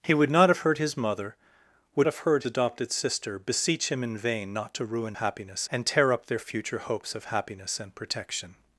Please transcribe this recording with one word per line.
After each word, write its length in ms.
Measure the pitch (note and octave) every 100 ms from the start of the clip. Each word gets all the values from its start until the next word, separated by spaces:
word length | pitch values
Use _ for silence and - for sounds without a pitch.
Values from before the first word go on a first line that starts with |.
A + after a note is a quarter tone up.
He 100 | -
would 160 | D3+ C#3+
not 200 | D#3+ F#3
have 100 | F3
heard 180 | D#3+ D#3
his 200 | D3+ C#3
mother, 380 | A2 G2+ G2+ - _ _ _ _ _
would 120 | - D3
have 120 | -
heard 260 | E3+ D3
adopted 480 | B2 A#2 A#2+ - A#2
sister, 460 | - B2+ - - G2
beseech 520 | - A#2 - E3 -
him 140 | C3+
in 140 | A#2+ A2
vain 340 | A#2 A2+ G2
not 220 | G2+ G#2
to 120 | - A#2
ruin 300 | A2+ A2
happiness, 540 | G2+ G#2+ - G2 G2 -
and 160 | B2+ A2+
tear 260 | D3+ C3+
up 140 | A#2+ -
their 140 | A#2
future 400 | - A2 - A#2
hopes 360 | - A2 - A2
of 100 | -
happiness 540 | G#2+ - G2 F#2+ -
and 160 | G2 -
protection." 600 | A2 A#2 - - F2+ F#2 _